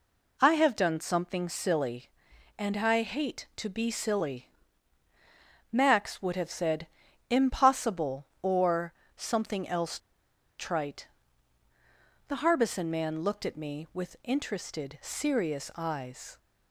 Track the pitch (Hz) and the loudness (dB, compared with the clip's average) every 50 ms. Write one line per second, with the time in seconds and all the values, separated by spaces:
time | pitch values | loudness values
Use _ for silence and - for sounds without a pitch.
0 | _ _ _ _ _ _ _ _ 262 294 330 302 320 294 - - 196 170 160 156 | _ _ _ _ _ _ _ _ 6 6 6 6 4 4 4 2 2 2 2 0
1 | - - 180 175 175 - - 180 180 170 - - - 196 170 151 139 123 120 123 | -2 0 0 0 0 -2 -4 -4 -4 -4 -6 -4 0 0 2 2 0 -2 -4 -8
2 | - _ _ _ _ _ - - - - _ - 208 202 202 208 214 226 226 226 | -14 _ _ _ _ _ -20 -20 -20 -20 _ -6 -4 -4 -2 0 0 2 2 2
3 | 226 - - 285 302 247 - - - _ _ - - 208 185 226 226 233 220 - | 0 -2 -4 -4 -4 -4 -6 -8 -16 _ _ -8 -8 -6 -4 -2 -4 -2 -4 -4
4 | - 220 208 202 170 143 131 123 - _ _ _ _ _ _ _ _ _ _ _ | -2 -2 0 0 0 -2 -4 -8 -12 _ _ _ _ _ _ _ _ _ _ _
5 | _ _ _ _ _ _ - _ - - - _ _ _ - 240 277 277 233 202 | _ _ _ _ _ _ -20 _ -20 -20 -20 _ _ _ 2 4 6 6 6 6
6 | 202 - - - - 180 175 185 175 - - - 180 160 156 156 - _ _ _ | 4 -4 -10 -4 -4 -2 0 -2 -4 -4 -2 0 0 2 2 0 -4 _ _ _
7 | _ _ _ _ _ _ 240 262 269 254 - - 277 262 262 - - 233 185 165 | _ _ _ _ _ _ 2 4 4 2 4 6 6 6 6 6 -2 -2 -2 0
8 | 160 135 131 175 - _ _ _ - 190 185 185 185 175 170 170 170 165 _ _ | -2 -2 -2 -6 -10 _ _ _ 0 2 4 4 4 4 2 0 -2 -6 _ _
9 | _ _ _ - - - 233 220 220 - 220 190 175 - 175 170 170 160 - - | _ _ _ -12 -4 -2 -2 -2 0 -2 -4 -4 -4 -2 -2 -2 -2 -2 -6 -12
10 | _ _ _ _ _ _ _ _ _ _ _ - - - 175 156 147 147 - - | _ _ _ _ _ _ _ _ _ _ _ -14 -6 -2 -2 -2 -2 -4 -8 -12
11 | - _ _ _ _ _ _ _ _ _ _ _ _ _ _ _ _ _ _ _ | -20 _ _ _ _ _ _ _ _ _ _ _ _ _ _ _ _ _ _ _
12 | _ _ _ _ _ _ 285 247 277 330 339 277 233 - - 196 170 165 165 160 | _ _ _ _ _ _ -6 0 2 2 4 4 2 0 0 -4 -4 -2 -2 -2
13 | 160 156 156 160 165 196 208 - - 180 - 156 156 147 147 147 160 - _ 180 | -2 -2 -4 -2 -2 -2 -2 -2 -6 -6 -6 -6 -8 -6 -6 -8 -10 -8 _ -8
14 | 180 - - _ - - 254 285 - - 220 175 - - - 160 139 135 147 - | -8 -8 -10 _ -4 -2 -2 -2 -2 -4 -6 -6 -6 -8 -8 -8 -8 -8 -12 -14
15 | - - - - - 294 285 247 185 156 147 139 - - - - 165 160 156 139 | -12 -12 -8 -2 -2 0 2 2 0 0 -2 -4 -8 -10 -8 -6 -4 -4 -4 -4
16 | 127 127 127 - - - - _ _ _ _ _ _ _ | -8 -10 -14 -16 -16 -18 -18 _ _ _ _ _ _ _